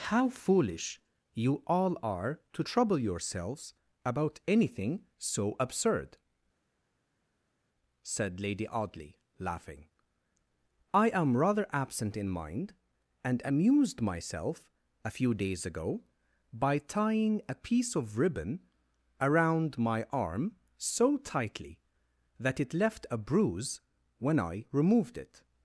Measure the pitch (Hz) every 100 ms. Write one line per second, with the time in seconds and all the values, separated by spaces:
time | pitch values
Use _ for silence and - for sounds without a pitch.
0 | - 220 262 254 - 190 113 82 - -
1 | _ _ _ - 120 143 - 175 185 175
2 | 113 90 107 160 _ - 156 - 233 165
3 | 113 85 - 95 90 143 - _ _ _
4 | 123 123 151 - - 214 175 - 98 185
5 | _ _ - - 101 - 127 - 226 151
6 | 69 - _ _ _ _ _ _ _ _
7 | _ _ _ _ _ _ _ _ _ _
8 | - - 101 90 101 101 110 117 104 85
9 | 73 _ _ _ 92 85 - 71 78 _
10 | _ _ _ _ _ _ _ _ _ 196
11 | 226 190 151 123 175 208 196 143 135 -
12 | 107 104 98 90 78 92 185 - _ _
13 | _ _ 127 123 135 139 208 294 240 -
14 | 107 87 - 85 101 170 _ _ _ _
15 | 110 - 127 107 98 90 92 80 87 202
16 | _ _ _ _ _ 113 139 147 - 208
17 | 214 220 220 214 - 135 - 240 240 165
18 | 113 104 180 139 80 165 _ _ _ _
19 | _ _ 135 160 165 160 160 123 113 113
20 | - 139 90 90 190 - _ _ - -
21 | 247 285 - 151 113 - - - _ _
22 | _ _ _ _ 127 131 139 160 220 -
23 | - 117 104 170 202 87 131 - _ _
24 | _ _ 127 156 87 92 - 139 165 233
25 | - - - - _ _